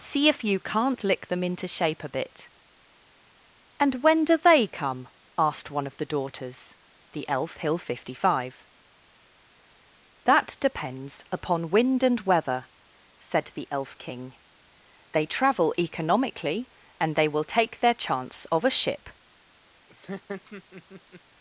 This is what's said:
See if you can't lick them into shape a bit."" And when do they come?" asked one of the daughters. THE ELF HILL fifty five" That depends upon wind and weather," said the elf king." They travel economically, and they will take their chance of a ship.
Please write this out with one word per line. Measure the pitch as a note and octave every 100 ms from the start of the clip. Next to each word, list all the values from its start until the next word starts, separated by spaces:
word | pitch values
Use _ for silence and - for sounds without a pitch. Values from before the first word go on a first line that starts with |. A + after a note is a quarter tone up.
See | - C#4 D4
if | -
you | G#3+ F#3+
can't | - G#3+ B3+ B3+
lick | G3 F#3 -
them | F3+
into | F3+ F3+ F3+
shape | - E3 D#3
a | D3
bit."" | C3+ - - - - _ _ _ _ _ _ _ _ _ _ _ _
And | C#4+ B3+
when | D4+ D#4+
do | D#4
they | E4 F4 D#4
come?" | G#3 - C#3 B2+ B2+ _ _ -
asked | D#3 C#3+ -
one | C#3+
of | C#3 -
the | D3+
daughters. | D3 C3+ - B2+ B2+ - - _ _ _
THE | D3+ -
ELF | C3+ D#3+ -
HILL | D#3+ E3+
fifty | - B2 - C3 F#3+
five" | C#3+ B2+ - - _ _ _ _ _ _ _ _ _ _ _ _ _ _ _
That | - B3+ - -
depends | C4+ - C#3 C3 C#3 - -
upon | F3+ - E3+ E3
wind | G3 B3 C4
and | B3+ A#3+
weather," | F#3+ F3 C#3+ B2+ - _ _ _ _ _
said | - D#3 -
the | - -
elf | C#3 C#3 -
king." | - B2 B2+ - _ _ _ _ _ - _
They | D#3 D#3
travel | - C4+ C4 D#3+ -
economically, | F3 - D#3+ G3+ C4+ - D3+ F#3 B3+ - - -
and | D#3+
they | D#3 D#3
will | D3+
take | D#3 A3+ A3+ -
their | A#3+
chance | A#3 - C3 B2+ -
of | - E3
a | A#3+
ship. | - - - - - _ _ _ _ _ _ _ - - G3 - G3 - G3+ _ F#3 _ F#3+ _ F3+ _ _